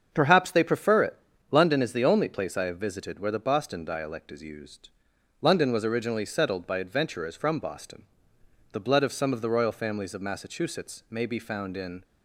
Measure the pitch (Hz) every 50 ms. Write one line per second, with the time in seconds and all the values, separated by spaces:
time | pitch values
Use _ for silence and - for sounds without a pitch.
0 | _ _ _ 165 143 135 180 185 180 - - 170 165 - 165 - - 196 214 214
1 | 139 82 - _ _ _ _ _ _ _ - 147 170 170 147 139 127 110 - 123
2 | 120 151 208 220 160 - - - 98 85 - 98 92 90 87 90 107 104 90 98
3 | - 90 82 73 92 104 104 107 - 131 139 151 147 - - 85 80 82 82 78
4 | 78 78 80 78 _ - 76 73 78 78 76 73 73 71 - _ - _ _ _
5 | _ _ _ _ _ _ _ _ - 151 190 180 147 127 120 107 107 110 113 120
6 | 110 120 113 110 104 - - - 160 120 98 90 85 - 95 92 95 92 98 135
7 | 160 151 - - 80 82 - - - 151 165 143 - 80 73 73 - - - -
8 | - _ _ _ _ _ _ _ - _ _ _ _ _ - 110 95 120 139 143
9 | 143 123 - - 139 139 131 113 113 113 113 117 117 113 104 - 117 110 104 104
10 | 98 90 - 95 98 101 95 - - - - - 170 156 - - - - - -
11 | _ _ 110 113 120 110 120 110 - - 110 101 101 95 90 95 92 90 90 92
12 | - _ _ _